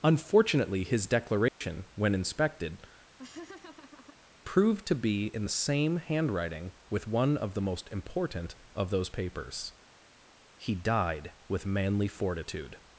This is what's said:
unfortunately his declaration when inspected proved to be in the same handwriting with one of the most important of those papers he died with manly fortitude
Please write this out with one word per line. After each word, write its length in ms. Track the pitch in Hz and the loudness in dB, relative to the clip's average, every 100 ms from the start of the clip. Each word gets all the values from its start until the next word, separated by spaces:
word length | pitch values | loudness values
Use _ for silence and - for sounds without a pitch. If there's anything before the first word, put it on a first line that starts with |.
unfortunately 800 | 156 156 - 208 214 147 107 98 | 6 4 6 6 6 4 2 0
his 240 | 92 120 92 | 2 0 4
declaration 760 | 120 - 107 117 - 95 85 92 | 0 2 2 2 2 -8 -6 -10
when 200 | - 104 | 0 2
inspected 720 | 98 92 - 156 - 82 82 - - - - 254 311 330 381 330 311 277 - - - - - | 2 0 0 -2 0 -8 -8 -16 -20 -20 -20 -16 -14 -14 -16 -18 -20 -20 -20 -20 -20 -20 -18
proved 420 | - - 214 208 - | 0 4 4 2 -2
to 80 | |
be 320 | 139 113 104 107 | 0 2 2 0
in 180 | 113 | -2
the 60 | 101 | -4
same 480 | - - 143 151 170 | -2 0 2 2 0
handwriting 760 | - 156 156 92 85 80 90 - - | -2 -2 0 0 -2 -6 -10 -14 -6
with 160 | 104 107 | -4 0
one 300 | 113 135 147 | 0 2 2
of 180 | 104 | -2
the 60 | 98 | -2
most 280 | 98 90 - | -2 -4 -6
important 640 | 101 - 180 180 90 85 - - | -10 -6 -4 -4 -6 -10 -12 -12
of 160 | - 92 | -6 -2
those 180 | 98 92 | 0 -2
papers 640 | - 90 73 65 - - - - - - - - - - - | -4 -6 -6 -10 -10 -12 -16 -20 -20 -20 -20 -20 -20 -20 -10
he 180 | - | -4
died 580 | 95 95 110 87 78 71 - - | -2 2 2 0 -2 -8 -18 -4
with 180 | 95 98 | -4 0
manly 420 | 98 95 101 101 | 0 2 2 0
fortitude 680 | - 98 85 78 82 67 - - | 0 -2 -2 -6 -8 -10 -14 -20